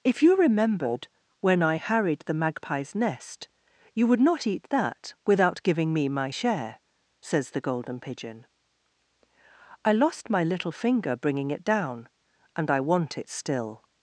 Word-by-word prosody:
"If 255 +2 +1
you 345 +4 +9
remembered 215 - +2 0.3
when 185 -2 +4
I 160 0 +3
harried 180 -1 0
the 160 - -4
magpie's 155 -1 -3
nest, 230 +2 -4 0.4
you 235 +1 +3
would 245 0 +4
not 315 -2 +4
eat 195 -4 -4
that 275 -3 -2
without 195 -3 +4
giving 165 -3 +1
me 150 -3 +1
my 135 -1 -3
share," 230 - -3 0.4
says 145 -6 -2
the 140 - -4
golden 125 -1 -5
pigeon; 115 -2 -12 1.4
"I 215 - +4
lost 295 +8 +1
my 190 -5 +2
little 170 0 -2
finger 230 - 0
bringing 140 +1 -2
it 145 +5 -6
down, 150 - -1 0.5
and 160 -3 0
I 135 - +3
want 165 +3 0
it - - -8
still." 115 -7 -5
165 Hz, 155 wpm, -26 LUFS, 140-220 Hz, 1.4 s, you